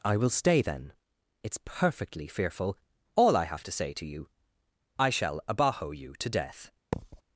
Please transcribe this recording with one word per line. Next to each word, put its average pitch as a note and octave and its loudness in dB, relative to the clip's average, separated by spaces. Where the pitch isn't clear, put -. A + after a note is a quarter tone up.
"I G#2 4
will A#2+ 4
stay, E3+ 4
then. C#2+ -4
It's - -6
perfectly - -2
fearful, F#2+ -2
all A3 8
I E2+ 4
have D#2 -6
to F2+ -8
say D2 -4
to D#2+ -8
you. D2+ -10
I C3+ 4
shall D#2 -2
abajo G2+ 0
you C2+ -14
to - -6
death." - -4